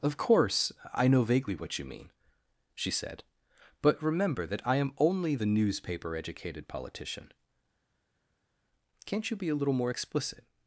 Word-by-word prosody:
"Of 145 +1 0
course, - - +5 0.2
I 125 - +3
know 130 -1 +7
vaguely 120 -3 +1
what - - -5
you 70 - -8
mean," 65 - -14 0.6
she - - -3
said, - - -3 0.6
"but 150 +2 +5
remember 160 0 0
that - - -5
I 130 +2 +3
am 140 -1 0
only 165 0 +3
the 110 -6 -1
newspaper 100 -6 0
educated 80 - -9
politician. - - -9 1.7
Can't 215 +2 -3
you 225 - -2
be 190 -4 -5
a 150 - +1
little 140 -1 +1
more 125 -1 0
explicit?" 125 - -4
135 Hz, 150 wpm, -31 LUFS, 110-155 Hz, 1.7 s, know